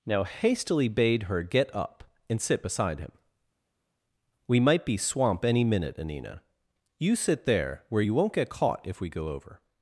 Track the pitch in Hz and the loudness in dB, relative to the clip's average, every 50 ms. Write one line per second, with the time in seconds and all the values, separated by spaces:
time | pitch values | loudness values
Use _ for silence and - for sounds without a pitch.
0 | _ 113 104 98 95 - - - - 226 254 - - - 180 151 135 113 107 123 | _ 0 0 0 0 -2 -4 0 0 0 2 0 0 0 2 2 2 2 2 4
1 | 117 113 117 113 101 90 98 87 85 90 - 127 135 - - 101 80 - - _ | 4 4 4 2 0 -2 -2 -2 -2 0 0 0 0 0 -2 -6 -6 -6 -8 _
2 | - _ _ _ _ - 113 110 - - 139 - - 101 - - 107 90 78 71 | -20 _ _ _ _ -4 -4 -4 0 -2 -2 -2 -2 -6 -4 -2 -2 -2 -2 -6
3 | 69 - _ _ _ _ _ _ _ _ _ _ _ _ _ _ _ _ _ _ | -10 -14 _ _ _ _ _ _ _ _ _ _ _ _ _ _ _ _ _ _
4 | _ _ _ _ _ _ _ _ _ - 123 123 123 143 160 175 - - 113 95 | _ _ _ _ _ _ _ _ _ 2 2 4 6 4 4 2 2 -2 -2 -2
5 | - - - 135 131 117 92 87 - 120 117 120 120 117 110 95 80 67 - - | -2 -4 0 0 2 2 2 2 0 2 2 4 4 4 2 0 0 -4 -6 -6
6 | 80 78 76 69 60 52 - - _ _ _ _ _ _ _ _ _ _ _ _ | -8 -6 -6 -8 -10 -12 -14 -16 _ _ _ _ _ _ _ _ _ _ _ _
7 | 156 190 240 - - - 160 - - 135 113 90 73 65 69 - _ _ 110 107 | 0 0 0 0 2 0 0 0 2 0 2 2 0 -2 -6 -10 _ _ 0 0
8 | 104 101 107 143 190 220 - 185 165 - - - 156 117 - - - 92 92 - | 2 2 2 2 0 0 0 -2 -2 -2 -2 -2 0 0 0 -2 -8 -10 -8 -6
9 | 95 85 - 82 78 78 73 69 - - - - _ _ _ _ | -8 -6 -6 -6 -6 -4 -6 -8 -10 -16 -20 -20 _ _ _ _